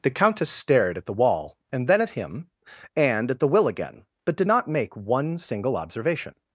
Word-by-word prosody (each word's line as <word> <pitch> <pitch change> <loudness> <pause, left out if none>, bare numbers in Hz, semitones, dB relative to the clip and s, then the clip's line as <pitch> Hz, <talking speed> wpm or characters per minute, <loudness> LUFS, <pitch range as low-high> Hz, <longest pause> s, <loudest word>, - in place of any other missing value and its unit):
The 135 - +2
Countess 195 0 +2
stared 135 - +2
at - - -10
the - - -6
wall 125 +4 +1
and 125 -2 -3
then 205 - +6
at 230 - -1
him, 170 +2 -9 0.5
and 130 -5 +2
at 130 - -5
the 150 - +4
will 210 +8 +5
again, - - -7 0.2
but 175 -2 -1
did 190 +1 +1
not 220 +1 +3
make 155 -5 -2
one 130 +10 -1
single 130 -6 -3
observation. 115 - -4
145 Hz, 200 wpm, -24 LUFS, 125-170 Hz, 0.5 s, then